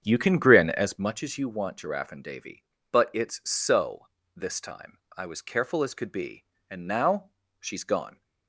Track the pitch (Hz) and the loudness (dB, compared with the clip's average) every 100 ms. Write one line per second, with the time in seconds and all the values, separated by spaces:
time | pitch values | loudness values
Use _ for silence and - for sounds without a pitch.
0 | 104 123 196 175 131 107 82 - 98 - | 2 2 4 4 10 8 8 0 -2 -2
1 | 98 - 147 - 135 107 95 - 80 71 | -4 -4 -8 -6 -6 -4 -6 -6 -6 -6
2 | 67 73 67 67 - - _ _ _ 120 | -6 -12 -12 -12 -14 -20 _ _ _ 2
3 | 113 110 117 - - - - 113 69 50 | 4 0 -4 -6 -6 -4 2 2 2 -10
4 | _ _ _ - 92 - - - - _ | _ _ _ -10 -8 -8 -12 -16 -20 _
5 | _ - 90 80 - 120 127 160 135 - | _ -12 -10 -10 -4 -4 -2 -2 -4 -4
6 | 107 98 71 52 _ _ _ 95 87 110 | -8 -6 -8 -12 _ _ _ -12 -4 0
7 | 151 202 - _ _ _ - 101 - 98 | 0 0 -6 _ _ _ -12 -10 -2 -2
8 | - _ _ _ | -2 _ _ _